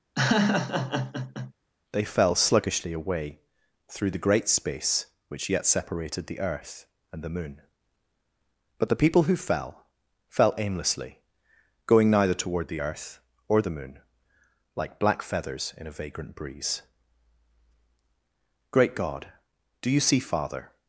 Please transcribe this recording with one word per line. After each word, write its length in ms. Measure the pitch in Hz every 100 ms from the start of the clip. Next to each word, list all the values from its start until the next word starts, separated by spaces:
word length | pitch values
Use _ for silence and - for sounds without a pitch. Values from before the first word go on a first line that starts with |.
| _ - - 214 202 - - - - 135 - - - - - _ _ _ _
They 120 | 104
fell 320 | 104 - 92 87
sluggishly 560 | - 113 98 - 87
away, 480 | 82 90 87 76 71 _ _ _ _ _
through 220 | - 98
the 60 | 90
great 300 | 98 107 -
space 580 | - - 67 - - - _ _
which 200 | 73 -
yet 160 | 92 -
separated 640 | 92 - 85 80 90 80
the 120 | 87
Earth 460 | 92 73 - - - _ _
and 120 | 82
the 60 | 78
Moon. 320 | 87 78 71 _ _ _ _ _ _ _ _ _ _ _ _
But 120 | 113
the 60 | 113
people 280 | 156 175
who 120 | 151 180
fell, 500 | - 82 64 - _ _ _ _ _
fell 260 | - 110 -
aimlessly, 600 | 104 92 80 - 64 - _ _ _ _ _ _ -
going 240 | 113 110
neither 240 | 104 98
toward 340 | 90 92 87 80
the 140 | 80
Earth 420 | 73 78 - - _ _ _
or 120 | 107
the 100 | 101
Moon, 280 | 76 65 67 _ _ _ _ _ _ _
like 240 | - 78 -
black 240 | 104 -
feathers 500 | - 92 82 67 - -
in 100 | 78
a 40 |
vagrant 440 | 76 78 - 76
breeze. 480 | - 73 71 - - _ _ _ _ _ _ _ _ _ _ _ _ _ _ _ _ _ _ _
"Great 240 | 131 120
God, 380 | - 85 69 - _ _ _ _ _
do 100 | 123
you 100 | 139
see 180 | - 131
father?" 560 | - 80 71 65 - _